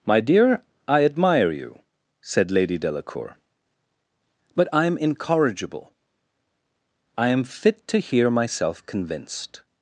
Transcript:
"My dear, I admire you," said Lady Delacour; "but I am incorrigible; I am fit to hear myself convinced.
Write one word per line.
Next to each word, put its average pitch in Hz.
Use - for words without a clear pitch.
"My 107
dear, 208
I 147
admire 147
you," 65
said 92
Lady 92
Delacour; 73
"but 175
I 156
am 170
incorrigible; 143
I 117
am 127
fit -
to 214
hear 120
myself 117
convinced. -